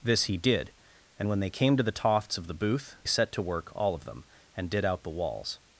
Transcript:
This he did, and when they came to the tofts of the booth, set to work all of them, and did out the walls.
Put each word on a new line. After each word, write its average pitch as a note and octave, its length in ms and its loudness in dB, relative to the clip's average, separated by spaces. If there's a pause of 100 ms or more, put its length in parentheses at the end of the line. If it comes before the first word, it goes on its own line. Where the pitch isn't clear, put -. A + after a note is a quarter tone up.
This A2+ 200 2
he G2 140 0
did, F#2+ 340 2 (480)
and G#2 100 2
when G#2 120 2
they F#2+ 100 0
came C3+ 260 4
to C3 60 2
the A2 80 2
tofts G#2+ 480 2
of E2 80 -10
the E2+ 80 -8
booth, G#2 400 -2 (100)
set - 280 0
to - 80 -2
work F2 340 -4
all G2+ 180 0
of D#2 120 -8
them, A#1+ 200 -12 (320)
and F#2 120 -4
did G2+ 140 0
out F#2 200 -2
the E2+ 80 -8
walls. D2 480 -6 (200)